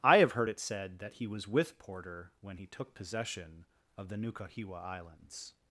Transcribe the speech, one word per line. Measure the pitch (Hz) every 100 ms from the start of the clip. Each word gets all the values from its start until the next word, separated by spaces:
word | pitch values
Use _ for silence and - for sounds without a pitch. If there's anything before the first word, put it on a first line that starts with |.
I | 131 196
have | 160
heard | 120 113
it | 104
said | - 104 98 92
that | 101
he | - 110
was | 104 101
with | 123 165 -
Porter | - 92 90 87 90 _
when | 101 90
he | 92
took | - -
possession | - 92 113 113 - 80 82 - _ _ -
of | 95
the | 104
Nukahiwa | 117 - 98 - 101 87
Islands. | 90 92 85 80 - - - _ _